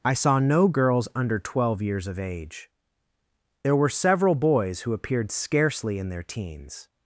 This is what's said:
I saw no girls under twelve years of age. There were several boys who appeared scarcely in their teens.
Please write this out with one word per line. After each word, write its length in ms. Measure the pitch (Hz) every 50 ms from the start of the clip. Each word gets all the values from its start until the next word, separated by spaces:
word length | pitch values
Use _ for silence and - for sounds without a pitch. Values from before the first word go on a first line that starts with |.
| -
I 120 | 123 131
saw 240 | - - 151 135 135
no 280 | 135 135 147 165 190
girls 400 | 196 151 135 131 131 123 123 113 - _
under 240 | 127 127 117 113
twelve 420 | 101 - - - 131 120 117 113 95
years 280 | 104 101 101 98 87
of 100 | 101 90
age. 540 | 92 95 92 90 85 80 80 - - - _ _ _ _ _ _ _ _ _ _ _ _ _ _ _ _ _ _ _
There 140 | - 139 143
were 140 | 139 147 139
several 440 | - - - 185 190 180 196 190 170
boys 480 | 127 151 160 151 120 101 92 90 -
who 120 | - 120 113
appeared 380 | 101 - - 131 120 110 98
scarcely 680 | - - - - - 147 151 151 - - - 110 101 98
in 100 | 95 95
their 140 | 90 87 85
teens. 640 | - - 117 98 85 78 73 71 69 - - - _ _ _ _